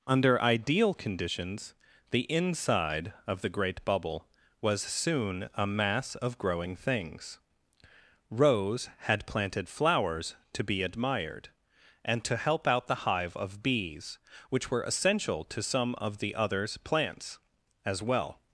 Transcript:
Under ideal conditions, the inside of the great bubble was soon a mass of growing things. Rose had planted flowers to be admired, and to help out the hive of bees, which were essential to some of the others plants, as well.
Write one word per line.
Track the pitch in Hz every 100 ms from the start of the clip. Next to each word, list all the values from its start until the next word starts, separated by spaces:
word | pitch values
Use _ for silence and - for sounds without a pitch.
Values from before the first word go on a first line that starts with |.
| -
Under | 131 131 123
ideal | 120 117 110 170 226
conditions, | - 113 90 87 - 90 101 - _ _ - _
the | 123 -
inside | 160 180 165 - 104 80 78 87 - -
of | 95
the | 104
great | 95 92 90
bubble | - 98 80 80 - _ _ _
was | 107 101
soon | - - 165 156 104 92 98
a | -
mass | 101 104 101 110 -
of | - 123 120
growing | 95 87 87
things. | 90 - 123 82 - - - _ _ _ _ - - - _ _
Rose | 110 147 110 98 120 - -
had | - 107 -
planted | 110 98 104 90
flowers | - 151 165 95 80 - - _
to | -
be | 110 95
admired, | 92 113 127 127 78 - - _ _ _ - _
and | - 117
to | - 117
help | 151 156 -
out | 123 -
the | 123
hive | - 92 87
of | - 101 101
bees, | 135 123 87 76 - - _ - -
which | 131 -
were | 120
essential | - - 185 208 - 82 80
to | -
some | - 131 123 123
of | 107 101
the | 104
others | 110 104 98 104 -
plants, | - 156 117 - - - _ _ _ _
as | 101 95
well. | 107 123 73 - _